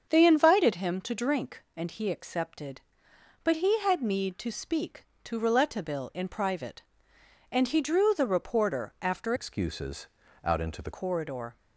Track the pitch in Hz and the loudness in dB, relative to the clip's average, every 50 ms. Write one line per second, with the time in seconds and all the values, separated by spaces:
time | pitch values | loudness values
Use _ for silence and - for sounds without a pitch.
0 | _ _ - 320 330 339 320 294 - 320 359 415 370 247 196 170 196 175 175 185 | _ _ 6 8 8 8 8 8 8 8 8 8 6 4 2 2 -4 -2 -4 -4
1 | - - 240 202 233 262 294 262 143 - - - _ _ _ 165 165 165 - - | -4 -6 -6 -2 -2 -2 -2 -2 -4 -6 -12 -20 _ _ _ -8 -8 -8 -6 -4
2 | 214 202 160 - - - - 175 165 - - - 151 139 131 - _ _ _ _ | -4 -4 -4 -4 -8 -6 -4 -4 -4 -4 -8 -12 -12 -12 -12 -14 _ _ _ _
3 | _ _ - _ - - _ _ _ 330 330 320 339 392 427 440 403 403 370 302 | _ _ -20 _ -20 -20 _ _ _ 0 0 2 2 2 2 2 2 0 0 0
4 | 262 214 196 196 190 190 180 - - 240 - - - _ 330 320 196 - - - | 0 -2 0 0 -2 -4 -4 -6 -8 -8 -8 -8 -6 _ -2 -2 -2 -6 -10 -20
5 | _ _ _ _ _ - 233 226 220 226 226 247 294 302 - 233 160 151 147 139 | _ _ _ _ _ -8 -4 -2 0 2 4 2 2 2 -2 -8 -6 -4 -6 -6
6 | 131 107 _ 185 185 180 - - 202 190 190 165 147 - - - _ _ _ _ | -6 -8 _ -8 -8 -6 -4 -4 -2 -2 -2 -4 -8 -12 -12 -16 _ _ _ _
7 | _ _ _ _ - _ - _ _ _ - 254 262 254 - 320 269 - 320 370 | _ _ _ _ -20 _ -20 _ _ _ 0 0 0 2 0 -2 0 2 2 4
8 | 403 427 415 - 277 214 190 175 - - - 226 214 202 139 127 110 104 _ _ | 4 4 2 2 0 2 0 -2 -2 0 0 0 0 2 0 -4 -6 -8 _ _
9 | - 185 185 - - 226 233 - - - - - 92 80 - - 73 69 69 - | -4 -4 -4 -4 -4 -4 -4 -4 -6 -8 -4 -2 -4 -2 -4 -6 -8 -8 -8 -10
10 | - _ _ _ _ - _ - - 82 82 80 82 80 78 - 76 87 - - | -14 _ _ _ _ -20 _ -6 0 0 0 0 0 -4 -6 -8 -10 -10 -10 -8
11 | 185 185 180 165 156 - 135 123 117 117 - _ _ _ _ | -6 -4 -4 -4 -4 -6 -8 -8 -8 -10 -12 _ _ _ _